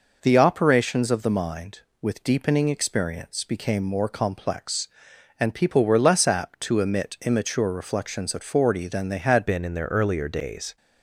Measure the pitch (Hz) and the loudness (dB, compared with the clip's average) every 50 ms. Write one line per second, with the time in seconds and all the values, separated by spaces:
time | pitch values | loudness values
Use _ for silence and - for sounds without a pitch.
0 | _ _ _ _ - 131 123 127 135 170 - - 123 147 135 123 117 - - 127 | _ _ _ _ 2 6 6 8 6 6 4 2 4 4 4 4 2 0 -2 -2
1 | 123 113 127 110 - 113 104 95 87 82 80 82 85 98 107 - _ _ _ _ | 0 0 -2 -2 0 0 0 0 -2 -4 -8 -10 -12 -14 -18 -20 _ _ _ _
2 | - 107 - - _ - 127 139 - - 147 147 147 147 143 - - - - 110 | -4 -4 -4 -2 _ 0 0 0 2 0 0 2 0 0 -2 -4 -6 -2 -2 -2
3 | 90 85 82 82 - _ - - - - 113 104 - - 107 101 95 98 98 98 | -2 -2 -6 -10 -14 _ -12 -12 -6 -6 -8 -4 -2 -2 -2 -2 -2 -2 -2 -2
4 | 104 107 - - 113 101 95 - - 104 90 - _ - - - - _ _ - | -4 -4 -2 -2 -4 -4 -4 -4 -6 -6 -6 -6 _ -8 -8 -8 -8 _ _ -20
5 | - - - - _ _ _ _ 120 113 - - 180 - - 143 117 104 110 113 | -20 -20 -20 -20 _ _ _ _ -2 -2 0 -2 -2 2 2 2 4 4 4 4
6 | 127 156 185 175 - 131 98 90 87 _ _ _ - - 120 107 98 98 98 98 | 6 4 4 4 2 2 0 0 -4 _ _ _ -4 -2 0 0 2 0 0 -2
7 | 87 - - _ - 120 120 110 101 - - 127 110 95 90 90 - - - 101 | -4 -6 -10 _ -2 0 0 0 0 -2 -2 -2 -2 -2 -2 -6 -6 -4 -4 -4
8 | 95 - - 101 92 90 - - - - - 143 135 123 101 90 87 90 - 95 | -4 -6 -8 -8 -6 -6 -8 -10 -10 -2 0 2 4 4 2 0 -4 -4 -4 -4
9 | 95 95 98 90 - 131 127 117 101 - 95 87 87 87 87 82 82 - - 107 | -4 -4 -6 -2 2 2 2 4 2 0 -2 -2 -2 -4 -4 -4 -4 -2 0 0
10 | 107 104 92 78 73 73 80 - - 62 52 - - - - _ _ _ _ _ | 0 0 0 -2 -4 -4 -6 -6 -6 -6 -10 -10 -12 -14 -14 _ _ _ _ _